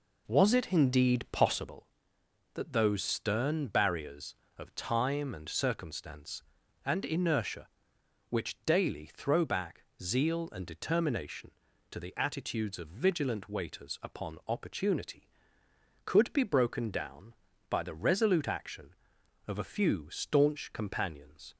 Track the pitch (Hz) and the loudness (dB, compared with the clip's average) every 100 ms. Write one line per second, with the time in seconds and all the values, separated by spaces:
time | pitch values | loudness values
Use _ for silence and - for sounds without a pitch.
0 | _ _ - 117 208 247 - 175 135 127 | _ _ 2 6 6 4 4 4 6 6
1 | 127 123 - - - - - 73 _ _ | 4 2 -2 4 4 4 -8 -12 _ _
2 | _ _ _ _ _ - - 123 107 101 | _ _ _ _ _ -10 -2 4 4 2
3 | - - - 107 135 160 131 110 101 85 | -2 -4 0 0 0 -2 2 4 4 2
4 | 73 71 - - _ - 78 - - 117 | -4 -10 -14 -16 _ -14 -12 -10 0 2
5 | 131 143 143 82 78 - 131 113 82 - | 2 0 -4 -6 -6 -2 -2 -2 -8 -10
6 | 80 76 71 - _ _ _ _ 131 175 | -12 -14 -12 -14 _ _ _ _ -4 -4
7 | 196 165 175 139 107 - - _ _ _ | -2 0 2 2 0 -8 -12 _ _ _
8 | _ _ _ 117 - - - 175 170 76 | _ _ _ -2 -2 -4 2 2 2 -2
9 | 78 - - 165 156 95 87 - _ _ | -10 -6 2 2 2 0 -2 -12 _ _
10 | 92 123 160 165 165 98 92 - - 170 | -2 0 2 -2 -4 -6 -8 -8 -2 0
11 | 160 107 73 - - _ _ _ _ 87 | 2 -2 -4 -10 -14 _ _ _ _ -8
12 | 90 - 139 139 - 113 110 92 78 95 | -8 -4 -4 -4 -4 -2 -2 -4 -12 -2
13 | 180 180 135 110 98 104 82 - - - | -2 0 -2 -2 -4 -4 -4 -10 -12 -10
14 | - - 90 80 - 117 - - 202 151 | -10 -8 -8 -8 -6 -6 -6 -4 -2 -2
15 | - - _ _ _ _ _ _ _ _ | -4 -14 _ _ _ _ _ _ _ _
16 | - 202 226 - 226 135 120 - 117 90 | 4 6 6 2 2 4 2 0 -2 -2
17 | 73 69 110 - _ _ _ 92 85 80 | -6 -10 -20 -20 _ _ _ -2 -2 0
18 | 110 - 220 175 123 90 - - 71 _ | 0 2 4 2 2 -4 -6 -14 -16 _
19 | _ _ _ _ - 98 92 - 190 98 | _ _ _ _ -6 -6 -4 0 2 2
20 | 73 - - 147 147 147 - - 104 - | -4 -10 0 4 4 2 -10 -6 -6 -2
21 | 95 73 71 - - | -4 -4 -16 -20 -20